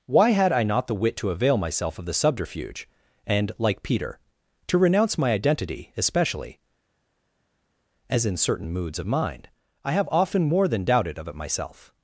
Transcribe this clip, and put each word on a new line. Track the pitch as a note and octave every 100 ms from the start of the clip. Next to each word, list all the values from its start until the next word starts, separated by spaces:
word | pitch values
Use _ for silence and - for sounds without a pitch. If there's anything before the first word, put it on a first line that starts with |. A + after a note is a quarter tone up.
Why | - C#3+ A3+
had | G3 F#3+
I | B2+
not | G#2+ G#2+ -
the |
wit | G#2 A2 -
to | G#2
avail | E2+ B2+ A#2+
myself | E2+ - E2+ E2+
of |
the | F2
subterfuge, | E2 D3+ A#2 D#2+ D#2+ A1+ - - _ _ _
and, | - G#2 G2+ -
like | A2+ G2
Peter, | - A2+ A#1+ - _ _ _ _ -
to | F3+
renounce | F3+ F#3+ A3 -
my | C3
identity, | G#2+ C3+ D3+ E2+ F2 -
especially, | - - E3+ E3+ D#2+ A#1 - _ _ _ _ _ _ _ _ _ _ _ _ _ _ _
as | B2
in | A2+ F2
certain | - G#2+ E2
moods | F2+ E2+ D2+
of |
mind, | F#2 C#3 A2 B1+ - _ _ _
I | C#3
have | E3+ F3+
often | E3 F#3 G3
more | D#3 F3 F#3+
than | A2
doubted | F#2 B2 F2 D2+
of | D#2+
it |
myself? | D2+ D2+ - C#2 - - _